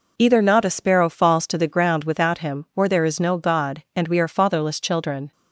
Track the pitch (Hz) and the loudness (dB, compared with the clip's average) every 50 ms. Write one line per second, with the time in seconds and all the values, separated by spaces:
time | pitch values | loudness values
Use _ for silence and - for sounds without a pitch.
0 | _ _ _ - 233 240 240 226 208 196 202 175 175 185 - - _ 196 185 180 | _ _ _ 0 4 4 4 4 4 4 4 4 2 0 -6 -4 _ 2 2 2
1 | 170 165 - - 190 170 165 165 - - 175 160 165 151 - 175 175 175 165 156 | 2 0 0 2 2 4 4 2 0 -4 -2 -2 -2 -2 0 0 0 0 0 -2
2 | 147 156 156 - 165 165 175 - 165 151 139 143 147 _ _ 196 196 190 190 175 | -2 -4 -2 -2 -2 -2 -2 -4 -6 -8 -8 -8 -10 _ _ -2 0 0 2 2
3 | 160 160 156 - 175 175 185 175 - 175 165 160 143 139 139 147 _ _ _ 180 | 0 0 0 0 -2 -2 -2 -2 0 0 0 0 -2 -4 -8 -10 _ _ _ -4
4 | 170 160 175 175 170 160 - - 196 196 180 160 151 151 156 - - - 180 165 | -2 -2 0 -2 -2 -2 0 0 0 0 0 -2 -2 -4 -6 -6 -4 -4 -4 -4
5 | 160 151 139 139 139 147 _ _ _ _ | -4 -6 -8 -8 -10 -12 _ _ _ _